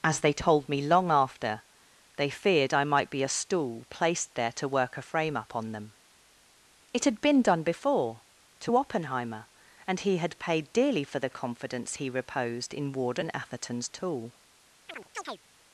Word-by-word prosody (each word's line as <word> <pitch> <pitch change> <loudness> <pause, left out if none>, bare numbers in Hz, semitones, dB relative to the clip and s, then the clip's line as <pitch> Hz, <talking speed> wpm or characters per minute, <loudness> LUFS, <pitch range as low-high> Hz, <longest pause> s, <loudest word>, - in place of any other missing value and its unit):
As 160 -1 +4
they 150 -2 +5
told 150 -1 +4
me 140 -1 0
long 170 +4 +5
after, 130 -6 +2 0.6
they 140 0 +1
feared 150 -3 +3
I 140 -1 +6
might 140 -1 +2
be 140 - -2
a 135 - +1
stool 135 - -1
placed 170 0 0
there 115 -1 -1
to 145 - -3
work 130 -2 0
a - - -7
frame 155 +3 -1
up 115 -2 -6
on 110 -1 -5
them. 105 0 -11 1.0
It 245 +3 +1
had 230 -7 +2
been 290 -3 +7
done 180 -7 +4
before, 170 - 0 0.4
to 240 +1 +3
Oppenheimer, 125 - -2 0.4
and 185 -1 -1
he 195 -3 +2
had 175 +1 -4
paid 160 -4 -1
dearly 250 - +3
for 140 +1 -5
the 135 -1 -2
confidence 125 -1 -6
he 140 -2 -4
reposed 125 -1 -4
in 140 -1 -5
Warden 130 +4 -2
Atherton's 120 -1 -6
tool. 125 -10 -6
140 Hz, 165 wpm, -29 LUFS, 125-170 Hz, 1.0 s, been